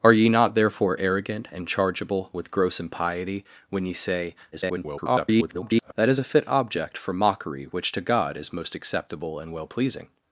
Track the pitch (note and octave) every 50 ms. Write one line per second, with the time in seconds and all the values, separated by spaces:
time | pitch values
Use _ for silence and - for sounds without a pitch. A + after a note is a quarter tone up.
0 | - A2+ A2+ A2 A2 A2+ A2+ A2+ A#2 G#2+ A2 A2+ G#2+ G#2+ - - G#2+ F#2 D#2+ -
1 | F#2+ F#2 F#2+ G2+ G2 - G#2+ G#2+ - - D2+ F2+ F2+ - - - G2 F#2+ F2 -
2 | G2 E2+ G2+ F#2+ F#2+ - - F2 E2 - - G2+ F#2 F2+ - - F2 E2+ - -
3 | F2 E2+ F2 F2+ F2+ F#2 G2 G2+ - - - - _ _ G2 G2 F#2 F#2 F2 -
4 | - - F#2 F2 F2 E2+ - - - _ - E2 - F#2 F2+ F2+ E2+ D2+ C#2+ D2
5 | - - B2+ A2+ - - A2 A2+ A#2 - - F2+ G2 A2 A2+ A2+ _ - - -
6 | A2 A#2+ C3+ C3 C3+ - - D3+ - - C3 C#3 B2+ G#2+ - E2+ D#2 - - -
7 | - - F2+ F#2 G#2 G#2 F#2+ - - D#2+ C#2+ C2+ C#2 C2+ - F2+ E2 - - G2+
8 | E2+ - A#2+ A#2 E2 C#2+ D2 C#2+ D2+ - - F2 E2 - - - - - - F2+
9 | - _ - D2+ E2 D#2+ D#2 D2 D#2+ E2 E2 D#2+ D#2 - - A#2 B2+ C3+ G#2 D#2
10 | - _ _ _ _ _